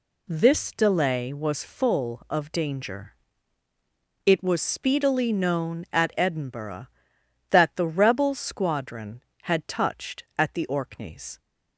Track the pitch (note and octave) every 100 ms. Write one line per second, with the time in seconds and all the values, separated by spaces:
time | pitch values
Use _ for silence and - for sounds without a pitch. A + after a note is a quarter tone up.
0 | _ _ - D#3+ A3+ D4 - - G#3+ F3+
1 | C#3 B2+ B2 C#3+ D3+ D3 - - B3+ E3+
2 | A#2+ A#2 - D3+ D3 E3+ D3+ C3+ B2 G2
3 | G2+ _ _ _ _ _ _ _ _ _
4 | _ _ - F#3+ F#3 F3 - - C4 C#4
5 | C#4 B3+ A#3+ G#3 F3+ E3+ E3 E3 E3+ -
6 | E3 - F#3 D#3+ C3+ A#2+ G#2+ F#2 C3 _
7 | _ _ _ _ _ F#3 E3 - E3 D#3+
8 | G#3+ A#3+ C#4+ C#4 - - F#3 D3 C3 A#2
9 | G#2+ A2+ _ _ - E3 - - F#3+ -
10 | - - _ - D#3 - - C#3+ B2 -
11 | A2 - - - _ _ _